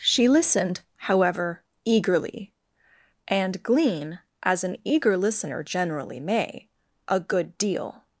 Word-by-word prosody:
She 240 -2 +6
listened, 205 - +4
however, 180 -3 +1 0.2
eagerly; 215 -1 +1 0.8
and 190 -1 0
glean, 185 - +1 0.2
as 185 0 +1
an 185 0 -4
eager 260 -10 +3
listener 210 -2 -2
generally 155 -5 -4
may, 210 +11 -3 0.4
a 190 - +2
good 175 0 -2
deal. 195 -3 -3
190 Hz, 110 wpm, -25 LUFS, 175-215 Hz, 0.8 s, She